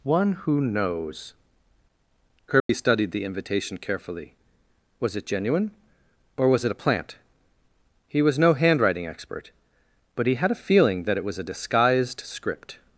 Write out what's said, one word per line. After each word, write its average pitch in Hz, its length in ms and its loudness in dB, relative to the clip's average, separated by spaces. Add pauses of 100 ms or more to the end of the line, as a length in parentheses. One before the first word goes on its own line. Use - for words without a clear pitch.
One 185 300 2
who 151 280 0
knows. 90 720 -4 (1120)
Kirby 135 260 2
studied 107 400 0
the 101 140 -6
invitation 98 520 -4
carefully. 87 560 -8 (680)
Was 107 160 -4
it 98 100 -8
genuine? 131 460 -2 (640)
Or 131 100 2
was 127 160 4
it 117 80 0
a 98 40 -4
plant? - 420 -2 (880)
He 147 160 0
was 147 160 2
no 165 140 6
handwriting 117 540 2
expert, - 440 -12 (640)
but 120 100 -2
he 127 100 4
had 175 180 0
a - 20 0
feeling 117 480 4
that 98 140 0
it 92 80 -4
was 98 120 -4
a 95 60 -6
disguised 123 760 0
script. - 580 -10 (180)